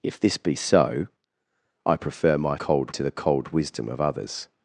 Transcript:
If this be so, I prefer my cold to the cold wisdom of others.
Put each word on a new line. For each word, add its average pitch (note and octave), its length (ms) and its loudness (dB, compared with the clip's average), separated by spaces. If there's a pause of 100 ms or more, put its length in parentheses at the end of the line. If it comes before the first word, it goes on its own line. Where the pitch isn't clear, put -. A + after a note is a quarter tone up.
If - 160 -6
this G2+ 180 2
be D2+ 180 -2
so, D2 520 2 (760)
I E2 100 4
prefer D2+ 420 2
my D2 200 -2
cold C#2 380 0
to - 140 -6
the C#2 80 -2
cold C#2 380 0
wisdom D2 380 -2
of B1 120 -8
others. C#2+ 480 -4 (160)